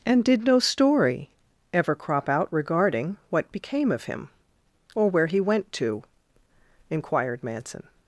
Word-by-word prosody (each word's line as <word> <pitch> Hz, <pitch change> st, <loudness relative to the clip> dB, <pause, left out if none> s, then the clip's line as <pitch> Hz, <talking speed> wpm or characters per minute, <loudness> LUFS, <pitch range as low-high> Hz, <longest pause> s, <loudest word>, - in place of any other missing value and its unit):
"And 245 Hz, 0 st, +4 dB
did 255 Hz, -2 st, +4 dB
no 255 Hz, -1 st, +6 dB
story 255 Hz, -, +3 dB, 0.4 s
ever 170 Hz, -3 st, +2 dB
crop 140 Hz, -2 st, -3 dB
out 140 Hz, +1 st, +1 dB
regarding 170 Hz, +4 st, 0 dB
what 160 Hz, -3 st, -1 dB
became 275 Hz, +7 st, -2 dB
of -, -, -4 dB
him, -, -, -9 dB, 0.7 s
or 215 Hz, -2 st, +3 dB
where 165 Hz, -4 st, +3 dB
he 195 Hz, +4 st, +1 dB
went 210 Hz, 0 st, 0 dB
to?" 105 Hz, -2 st, -3 dB, 0.9 s
inquired 130 Hz, -5 st, -3 dB
Manson. 115 Hz, -1 st, -9 dB
175 Hz, 140 wpm, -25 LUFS, 145-220 Hz, 0.9 s, no